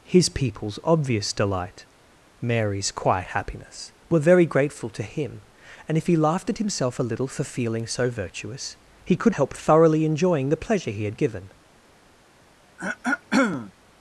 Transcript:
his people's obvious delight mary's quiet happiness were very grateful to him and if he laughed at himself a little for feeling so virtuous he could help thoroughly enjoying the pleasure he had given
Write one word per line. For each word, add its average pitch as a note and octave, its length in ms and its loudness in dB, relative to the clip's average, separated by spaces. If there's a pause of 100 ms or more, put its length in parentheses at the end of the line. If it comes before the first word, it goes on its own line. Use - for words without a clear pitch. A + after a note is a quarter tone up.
his F3+ 260 4
people's G#2+ 540 -4
obvious C3+ 480 0
delight F#2+ 540 -4 (560)
mary's G#2+ 500 -2
quiet F#2+ 360 0
happiness - 680 -8 (160)
were E3 100 4
very F3 260 6
grateful C#3+ 440 -2
to A2 140 -10
him A2 400 -10 (440)
and D#3 100 0
if D#3+ 100 0
he F3 100 4
laughed D#3 320 2
at G#3+ 80 -4
himself E3 420 -2
a C#3 40 0
little A#2 240 -2
for - 160 -6
feeling A2+ 440 -4
so B2 220 -2
virtuous G#2+ 680 -10 (280)
he F#3 100 2
could G#3 180 0
help - 240 -2
thoroughly D#3+ 500 6
enjoying D#3 440 0
the D#3 80 2
pleasure F#3+ 340 -2
he G#2 140 -4
had G#2 140 -6
given G#2 360 -2 (2500)